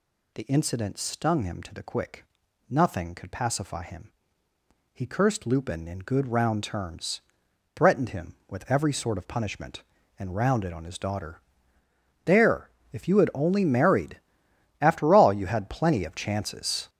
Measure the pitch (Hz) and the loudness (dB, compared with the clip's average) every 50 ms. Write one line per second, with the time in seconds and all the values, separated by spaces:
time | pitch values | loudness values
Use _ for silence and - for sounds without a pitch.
0 | _ _ _ _ _ _ _ - 110 - 135 151 151 - - 120 107 98 - - | _ _ _ _ _ _ _ -14 -4 0 0 2 2 0 -4 -4 -4 -6 -6 -8
1 | - - - _ - 151 175 151 104 87 87 90 90 - - - - - - 120 | -8 -8 -8 _ 0 0 0 0 0 -4 -6 -8 -12 -12 -14 -14 -14 -6 -6 -6
2 | - - - - _ _ _ _ _ _ _ _ _ _ 120 147 175 170 - 98 | -6 -6 -12 -20 _ _ _ _ _ _ _ _ _ _ 2 2 2 2 2 -4
3 | 85 85 87 - - 92 - - 123 117 - - 101 - - 82 90 - 90 82 | -6 -6 -8 -12 -14 -14 -6 -4 -2 -2 -2 -4 -8 -8 -8 -10 -10 -10 -14 -16
4 | - - _ _ _ _ _ _ _ _ _ _ _ _ _ _ _ _ _ _ | -16 -20 _ _ _ _ _ _ _ _ _ _ _ _ _ _ _ _ _ _
5 | 127 - - - 190 214 208 - - 117 123 139 135 - 85 82 82 85 87 95 | -10 -6 0 2 2 2 2 -2 -2 0 0 0 0 -2 -6 -6 -8 -8 -10 -10
6 | 92 - 127 135 139 - 113 117 117 113 110 104 104 - - 107 95 85 85 82 | -4 -2 0 0 0 2 2 2 2 2 0 0 -4 -4 -6 -6 -6 -8 -10 -10
7 | - - - - _ _ _ _ _ _ _ _ _ _ _ - 170 185 - - | -10 -10 -10 -10 _ _ _ _ _ _ _ _ _ _ _ 4 4 4 4 4
8 | 131 - - 90 82 78 - _ _ _ 98 92 - - 127 143 156 151 135 - | -4 -4 -6 -10 -10 -12 -16 _ _ _ -12 -12 -2 0 0 2 2 0 -2 -2
9 | - 120 107 90 - - - 120 113 104 - - - - - - _ _ _ _ | -4 -4 -4 -4 -6 -6 -6 -4 -4 -4 -6 -10 -12 -14 -14 -18 _ _ _ _
10 | _ _ _ _ 101 92 90 101 120 131 131 113 95 90 85 82 82 85 87 - | _ _ _ _ -10 -6 -2 0 2 2 2 0 -2 -6 -8 -10 -12 -12 -10 -8
11 | - 98 98 98 82 78 82 - _ _ _ _ _ _ _ _ _ _ _ _ | -6 -6 -4 -6 -8 -10 -16 -18 _ _ _ _ _ _ _ _ _ _ _ _
12 | _ _ _ _ _ - 185 220 233 180 95 - - _ _ _ _ _ - 117 | _ _ _ _ _ 4 6 6 6 6 4 2 -4 _ _ _ _ _ -14 -8
13 | - - 185 208 170 - - 131 147 175 190 202 196 156 123 120 147 190 170 107 | -2 2 6 6 4 4 2 0 0 2 2 2 2 2 4 4 6 4 4 2
14 | 78 69 - - _ _ _ _ _ _ _ _ _ _ _ _ 147 156 - - | 0 -4 -14 -20 _ _ _ _ _ _ _ _ _ _ _ _ 4 4 4 4
15 | 151 151 185 214 170 107 98 101 95 87 117 113 95 - - - 156 170 151 104 | 4 6 8 8 8 6 4 0 -2 -2 -4 -4 -4 -6 -6 0 2 2 2 2
16 | 85 80 - - - 110 101 107 104 - - - - - - - - _ _ | -2 -4 -8 -6 -4 -2 -2 -2 -2 -6 -10 -8 -6 -6 -6 -6 -8 _ _